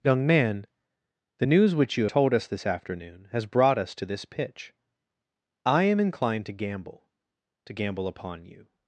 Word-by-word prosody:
Young 130 -1 +3
man, 115 -11 +3 0.7
the - - +1
news 180 +7 +5
which 140 -4 +1
you 110 - +2
told 135 +4 +3
us 115 - +2
this - - -7
afternoon 90 +1 -7
has 115 -2 -4
brought 130 +5 +4
us 90 - -6
to - - -8
this 100 0 -7
pitch. - - -9 0.9
I 155 +5 +4
am 205 +1 +3
inclined 120 - -1
to 105 - -10
gamble 100 -2 -9 0.6
to - - -14
gamble 100 -3 -5
upon 90 -2 -11
you." 90 - -24
110 Hz, 170 wpm, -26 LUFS, 100-140 Hz, 0.9 s, news